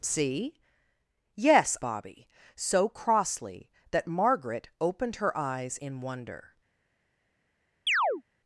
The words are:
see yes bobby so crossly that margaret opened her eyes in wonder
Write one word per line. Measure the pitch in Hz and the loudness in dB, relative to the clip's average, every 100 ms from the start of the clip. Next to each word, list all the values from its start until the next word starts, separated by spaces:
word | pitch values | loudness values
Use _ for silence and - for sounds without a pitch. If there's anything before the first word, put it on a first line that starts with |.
see | - 156 139 139 262 _ _ _ _ _ _ _ _ | -4 0 0 -2 -6 _ _ _ _ _ _ _ _
yes | - 262 277 143 - | 0 6 6 6 -4
bobby | 123 107 98 - _ _ - - | -4 -6 -8 -20 _ _ -20 -10
so | - - 208 | 0 2 2
crossly | - - 220 - - 104 90 - _ _ | 0 2 2 2 -6 -10 -14 -18 _ _
that | 170 - | -2 -2
margaret | 170 220 247 131 113 - _ | 0 2 2 -2 -8 -8 _
opened | 165 190 240 214 | -2 0 -6 -2
her | 208 - | -2 -2
eyes | 139 131 127 - | -4 -4 -6 -8
in | 143 131 | -10 -8
wonder | 127 127 113 87 - _ _ _ _ _ _ _ _ _ _ _ _ _ - - - 381 _ _ | -8 -8 -10 -14 -16 _ _ _ _ _ _ _ _ _ _ _ _ _ -2 2 2 0 _ _